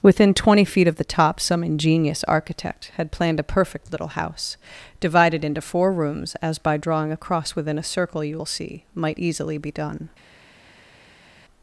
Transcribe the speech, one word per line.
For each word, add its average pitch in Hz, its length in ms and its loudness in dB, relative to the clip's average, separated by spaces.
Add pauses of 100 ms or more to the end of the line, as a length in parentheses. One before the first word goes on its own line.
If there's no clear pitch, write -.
Within 202 300 8
twenty 208 320 6
feet 180 220 4
of 160 100 2
the 160 60 -2
top 160 360 2
some 170 240 0
ingenious 156 600 0
architect - 760 -4
had 160 140 -6
planned 165 280 0
a 147 100 -6
perfect - 420 -2
little 160 180 -8
house, - 480 -8 (420)
divided 165 440 4
into 151 180 -4
four 180 320 0
rooms 160 480 -4
as 160 160 -2
by 151 180 0
drawing 156 360 -2
a 156 60 -4
cross - 380 -4
within 151 220 -4
a 156 60 -6
circle 170 400 -4
you 151 160 -6
will 160 80 -8
see - 400 -10 (100)
might 156 240 -4
easily 160 380 -4
be 147 160 -10
done. 151 360 -8 (1500)